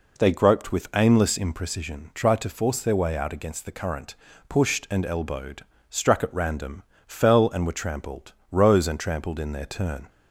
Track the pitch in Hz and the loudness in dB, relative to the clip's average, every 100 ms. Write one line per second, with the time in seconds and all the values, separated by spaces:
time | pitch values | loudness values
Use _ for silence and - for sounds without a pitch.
0 | _ _ 101 85 101 110 - 95 - 104 | _ _ 2 6 6 6 0 -6 -2 2
1 | 110 117 101 - 92 82 92 95 80 73 | 6 6 4 0 -6 -6 -8 -8 -10 -12
2 | 78 - 113 110 - - 117 127 117 101 | -14 -2 0 0 -2 -4 -4 -2 -2 0
3 | 85 78 73 73 80 - - - 95 73 | 0 -4 -6 -8 -10 -10 -14 -8 -8 -8
4 | 71 - - - _ 139 131 - - 98 | -10 -20 -20 -20 _ 0 0 -2 -4 -4
5 | 87 85 78 67 69 71 _ _ _ - | -2 -4 -4 -8 -10 -16 _ _ _ -2
6 | - 107 - 90 82 78 69 76 _ _ | 2 2 2 -2 -2 -4 -8 -14 _ _
7 | _ - 113 117 110 92 85 - 87 73 | _ 2 6 6 4 0 -4 -4 -8 -8
8 | - 67 - _ _ 90 104 101 82 76 | -10 -14 -18 _ _ 4 6 6 2 -4
9 | - 80 87 80 76 71 73 - 90 69 | -4 -6 -6 -6 -6 -8 -10 -6 -6 -6
10 | - _ _ | -12 _ _